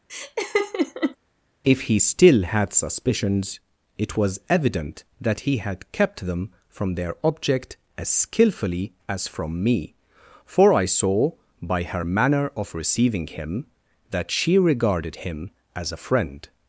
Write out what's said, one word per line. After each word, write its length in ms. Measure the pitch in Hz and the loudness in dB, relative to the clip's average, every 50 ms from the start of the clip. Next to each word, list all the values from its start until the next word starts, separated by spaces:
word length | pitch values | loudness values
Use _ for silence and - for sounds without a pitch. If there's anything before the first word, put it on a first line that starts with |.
| _ _ - - - - _ 466 - - - 403 403 - - 392 - - - - - 262 - _ _ _ _ _ _ _ _ _ _ | _ _ -16 -16 -16 -8 _ -6 -6 -2 -2 -2 -2 -2 -2 -2 -2 -2 -2 -4 -4 -4 -4 _ _ _ _ _ _ _ _ _ _
If 160 | 135 131 127 | 2 2 2
he 160 | - - 110 | 2 0 2
still 480 | 101 - - - - 180 180 143 107 92 | 2 2 0 4 8 8 8 8 6 2
had 300 | 85 110 107 101 98 - | 2 0 0 0 2 0
suspicions, 880 | - - 76 - - _ 131 110 - - 98 101 98 95 - - - _ _ _ _ _ _ _ | -2 -2 -2 -8 -2 _ -2 0 0 0 2 2 0 0 -4 -10 -16 _ _ _ _ _ _ _
it 200 | - 107 - - | -6 -6 -2 0
was 240 | 110 104 98 95 - _ _ | 0 0 0 0 -6 _ _
evident 560 | 170 180 151 120 98 87 78 71 - - - _ _ _ | 0 2 2 0 0 -2 -6 -6 -10 -14 -20 _ _ _
that 200 | - 113 104 - | -2 -2 -2 0
he 180 | - 139 139 110 | -2 -2 -2 -2
had 300 | 90 101 95 - - _ - | -2 -6 -6 -6 -10 _ 0
kept 340 | - 202 190 - - 95 | 0 0 0 0 -8 -6
them 240 | 90 87 87 95 104 _ _ _ _ | -4 -4 -4 -4 -6 _ _ _ _
from 260 | _ - 104 95 90 | _ -4 -2 -2 -2
their 200 | 85 87 85 - _ - | -2 -4 -6 -6 _ 0
object 540 | 156 156 - - - 131 131 - _ - _ _ _ _ | -2 -2 0 -2 0 0 -2 -2 _ -20 _ _ _ _
as 120 | - - - | -10 -6 -4
skillfully 840 | - - - _ - - 226 220 180 - - 95 87 87 95 110 _ _ _ | -2 -4 -4 _ 4 4 4 4 4 0 -4 -2 -2 -2 -4 -6 _ _ _
as 220 | - 101 90 - - | -8 -6 -6 -6 -8
from 340 | - - 85 80 82 87 95 | -6 -6 -6 -4 -4 -2 0
me, 320 | 120 123 92 76 - _ _ _ _ _ _ - - - - _ | 2 2 0 -2 -6 _ _ _ _ _ _ -20 -20 -20 -20 _
for 300 | _ - - 190 208 165 | _ 4 6 6 6 6
I 120 | 110 92 | 4 2
saw, 460 | - - - - 95 98 104 131 165 - _ _ _ _ _ | 0 0 0 0 2 2 2 0 0 -2 _ _ _ _ _
by 220 | 90 87 92 90 87 | -4 -2 -2 -2 -2
her 200 | - - 90 | -2 -4 -4
manner 480 | 85 85 92 101 120 139 143 139 143 - _ | -2 0 0 2 2 2 2 2 0 -2 _
of 180 | 113 101 - - | -6 -8 -6 -6
receiving 520 | 82 80 - - - 120 123 107 90 78 | -6 -4 -4 0 2 2 2 2 -2 -6
him, 400 | 73 - - 76 78 87 120 156 _ _ _ _ _ _ _ _ _ | -6 -8 -10 -8 -6 -6 -6 -8 _ _ _ _ _ _ _ _ _
that 200 | - 90 87 - | -6 -6 -4 -4
she 280 | - - - 165 180 196 | -4 -4 0 2 4 4
regarded 580 | 180 170 143 120 117 107 95 85 80 80 - | 4 4 2 2 2 0 0 0 -2 -6 -10
him 340 | - - 92 82 76 85 - _ _ _ _ _ | -8 -8 -8 -6 -6 -10 -12 _ _ _ _ _
as 160 | 90 87 80 | -8 -8 -8
a 60 | - - | -10 -10
friend. 500 | - - 123 120 95 76 69 71 - _ _ _ _ | -2 0 0 0 0 -2 -8 -16 -18 _ _ _ _